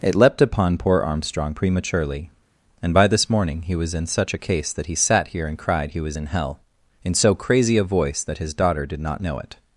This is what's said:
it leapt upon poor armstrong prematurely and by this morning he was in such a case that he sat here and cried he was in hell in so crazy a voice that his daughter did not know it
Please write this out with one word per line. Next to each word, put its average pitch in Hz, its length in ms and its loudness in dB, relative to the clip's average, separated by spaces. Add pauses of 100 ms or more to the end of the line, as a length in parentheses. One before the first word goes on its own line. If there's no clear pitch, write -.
it 92 140 0
leapt 117 260 6
upon 92 380 2
poor 92 220 2
armstrong 76 520 -4
prematurely 85 800 -2 (500)
and 85 140 -2
by 95 140 8
this 104 200 2
morning 82 360 0
he 90 120 -2
was 82 200 -2
in 82 100 -2
such 98 300 -2
a - 80 -12
case 82 280 -2
that 78 140 -6
he 85 80 -8
sat - 360 2
here 80 180 -4
and 78 100 -6
cried 76 340 -2
he 85 80 -6
was 76 180 -4
in 76 100 -6
hell 73 340 -4 (440)
in 90 100 -2
so 101 220 4
crazy 120 400 2
a 104 80 4
voice 85 400 0
that 76 140 -6
his 78 140 -6
daughter 82 320 0
did 73 160 -8
not 78 220 -4
know 78 160 -4
it - 200 -14 (180)